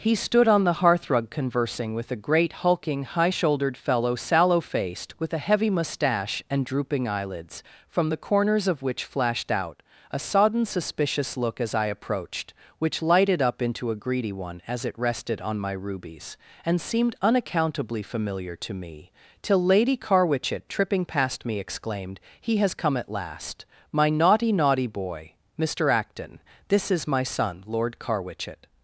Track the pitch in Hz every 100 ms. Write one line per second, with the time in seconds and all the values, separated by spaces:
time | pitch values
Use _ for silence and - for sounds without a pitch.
0 | 220 226 - 240 220 202 190 165 175 175
1 | - 127 113 - 131 123 117 - 113 113
2 | 117 117 107 160 170 - 180 180 - 139
3 | 131 170 170 185 160 143 139 127 - 120
4 | 120 123 - 165 180 175 - 120 95 90
5 | - - 160 156 160 208 220 185 165 -
6 | 143 107 98 - - 139 127 135 135 139
7 | 120 101 98 90 82 - - - _ -
8 | 160 160 - 202 202 214 190 156 131 123
9 | - 139 123 117 - 104 87 73 _ -
10 | - 139 - 196 214 226 226 180 - -
11 | 147 - 135 - 120 - 117 113 107 101
12 | - 101 85 - - _ - _ 160 -
13 | 160 180 196 175 127 - 120 117 117 107
14 | 127 127 110 98 87 87 - 123 123 -
15 | 120 117 - 107 101 107 98 95 98 95
16 | 82 80 - - - - - 175 - 233
17 | 240 - 208 247 - 170 160 151 110 113
18 | 101 113 107 95 90 85 - 98 85 78
19 | 82 _ - _ - 196 180 196 240 269
20 | - 185 180 139 - 98 _ - 196 190
21 | 175 151 131 - 123 104 95 - 113 101
22 | 92 95 - - - 214 202 - 160 135
23 | - 104 85 78 - - - _ _ 151
24 | 151 151 170 214 233 196 143 131 127 104
25 | 92 80 80 _ _ - 160 - 151 117
26 | - - 85 - _ - _ 202 - 175
27 | - 135 131 - 107 87 98 113 117 117
28 | - 107 90 85 - 80 _ _